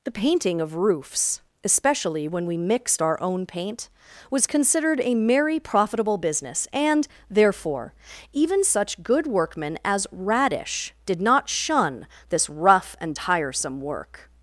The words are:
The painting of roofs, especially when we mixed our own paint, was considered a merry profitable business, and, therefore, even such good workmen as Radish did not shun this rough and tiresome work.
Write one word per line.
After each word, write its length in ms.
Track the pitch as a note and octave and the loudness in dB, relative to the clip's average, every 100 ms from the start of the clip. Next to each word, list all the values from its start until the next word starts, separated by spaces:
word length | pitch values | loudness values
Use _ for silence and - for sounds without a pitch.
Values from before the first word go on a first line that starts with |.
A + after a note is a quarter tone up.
The 80 | - | -10
painting 480 | A3 B3 E4+ F#3 E3+ | -2 2 2 2 0
of 140 | D#3 | -2
roofs, 680 | D#3+ G3+ D#3+ - - - - _ _ | 0 0 0 -2 -4 -2 -4 _ _
especially 640 | G3+ - C4+ C#4+ F3+ D#3 D3+ | 0 2 2 2 -2 -2 -4
when 200 | F3 F3 | -2 -2
we 100 | E3+ | -2
mixed 460 | F3 A#3+ - - | 0 0 0 0
our 180 | D#3+ D#3+ | 2 0
own 240 | F#3 F#3 | -2 -2
paint, 420 | F#3 F3 F#3+ A#3 - _ - - - | -4 -6 -8 -8 -14 _ -20 -20 -4
was 160 | C4 - | 0 2
considered 520 | D4 C#4 D#4+ D#4 D4 | 2 2 2 2 0
a 100 | - | 0
merry 460 | A#3 A3+ C4 D4+ D#4 | 2 2 2 2 -2
profitable 580 | - G3+ G#3 A3 G#3+ G3+ | 0 0 2 0 0 0
business, 500 | E3 D3+ C3 - - | -2 -4 -6 -8 -4
and, 340 | C4 D4+ D4+ - - - | 0 2 2 0 -8 -2
therefore, 640 | G3 G#3+ - E3 C3+ A#2 _ - - - | 4 4 4 -6 -6 -8 _ -20 -20 -8
even 300 | C#4+ D#4+ G4 | -2 2 2
such 400 | G4 G#3 G#3 - | 2 2 0 -6
good 240 | E3 C4+ D#4 | 0 0 2
workmen 500 | G3 D#3+ - D3+ D#3+ | 0 -2 -4 -6 -6
as 220 | - G3+ - | -2 -2 -4
Radish 840 | F#3 F#3+ A3+ C4+ - - - - _ | -6 -2 2 2 -2 -6 -8 -10 _
did 160 | - E3+ | -6 0
not 280 | G#3 C4+ - | 4 2 2
shun 580 | - - D4+ E3 B2 - - - | -6 0 0 0 -4 -16 -20 -4
this 200 | E3 - | -2 -2
rough 460 | D3+ F#3 F#3+ - - | 2 6 6 4 -8
and 160 | E3 | -8
tiresome 680 | C#3+ - F3+ C#3 - C#3 C3+ | -6 -2 0 0 -4 -6 -6
work. 480 | C#3 A2+ - - - _ | -6 -8 -10 -20 -20 _